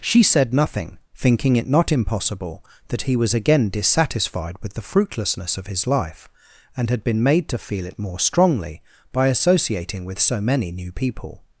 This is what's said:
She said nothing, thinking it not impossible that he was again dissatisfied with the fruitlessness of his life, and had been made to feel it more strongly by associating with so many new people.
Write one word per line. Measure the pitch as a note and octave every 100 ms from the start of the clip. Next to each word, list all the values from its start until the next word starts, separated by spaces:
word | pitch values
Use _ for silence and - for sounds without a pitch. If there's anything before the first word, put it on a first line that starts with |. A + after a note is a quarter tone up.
She | - A#3+
said | G#3+ D3+ B2
nothing, | B2+ D3+ G#2 D#2+ - _
thinking | - B2+ A#2+ C3+ A#2+
it | -
not | D3 E3
impossible | D3 G#2+ G#2+ - F#2+ F2+ D#2+ _ - -
that | -
he | -
was | B2 A2+
again | A#2+ G#2 D3+ G#2+
dissatisfied | G#2 - - D#3+ A2 - F#2 E2 F2+
with | G#2
the | -
fruitlessness | - - - - G2+ - E2 -
of | F#2
his | F#2
life, | A#2+ C3+ D#2+ - - _ _ - _
and | - A2+
had | A#2+
been | A#2+ A2
made | B2 E3 -
to | F#2+
feel | - G2+
it | F2+ -
more | G2+ F2+
strongly | - - F#3 B2 D#2+ D#2+ _ _ _
by | B2+ C3+
associating | B2+ F3 F#3 - G2 F2 G2
with | F2+ F#2+
so | - A2
many | G#2+ C#3 F2+
new | F2+ F2+
people. | - C3 - D#2 D#2 - _